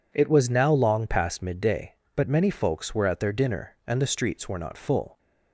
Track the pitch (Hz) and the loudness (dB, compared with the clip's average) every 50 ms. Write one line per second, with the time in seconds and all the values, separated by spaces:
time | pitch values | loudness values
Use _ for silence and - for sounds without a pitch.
0 | _ _ _ 147 147 143 156 147 127 120 120 123 131 151 156 135 123 110 107 110 | _ _ _ 0 2 4 4 4 4 4 2 2 4 4 4 4 4 2 2 0
1 | 113 - - 95 85 87 - - 92 92 87 90 104 110 98 - - - _ _ | 0 0 0 0 0 0 -4 -6 -6 -6 -6 -2 0 0 0 -2 -6 -14 _ _
2 | _ _ _ - 139 131 139 160 185 202 - - - 90 80 - - - - 110 | _ _ _ -2 0 2 2 2 2 0 0 0 0 0 0 -2 -6 -6 -2 0
3 | 101 95 - - 110 104 104 110 135 131 104 76 55 - _ _ _ - 117 131 | 0 0 0 0 -2 -2 0 0 0 0 -2 -6 -8 -12 _ _ _ -4 -2 -2
4 | 139 - - - 127 104 - - - - 98 87 80 - - - - - 143 101 | 0 -2 -2 -2 -2 -4 -4 -6 -8 -8 -8 -8 -8 -10 -12 -10 -4 -2 -2 -2
5 | - - - _ _ _ _ _ _ _ | -2 -6 -16 _ _ _ _ _ _ _